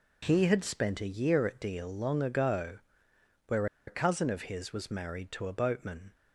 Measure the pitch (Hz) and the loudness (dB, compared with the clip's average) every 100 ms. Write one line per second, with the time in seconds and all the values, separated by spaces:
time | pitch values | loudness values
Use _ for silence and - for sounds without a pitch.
0 | _ _ - 170 180 202 - - 104 98 | _ _ 2 4 6 4 2 -2 -2 0
1 | 101 101 139 165 110 - 104 90 90 98 | -4 -2 4 4 4 -2 -6 -4 -6 -4
2 | 120 147 135 131 135 98 85 92 _ _ | -2 0 0 2 2 0 -4 -10 _ _
3 | _ _ _ _ _ 110 101 _ - - | _ _ _ _ _ 0 0 _ -12 0
4 | 175 175 156 95 - 92 92 107 - 98 | 0 2 0 -2 -6 -8 -6 -8 -6 -6
5 | 87 90 92 - 95 98 123 120 - 82 | -4 -8 -8 -6 -6 0 0 0 -6 -10
6 | 98 _ _ | -14 _ _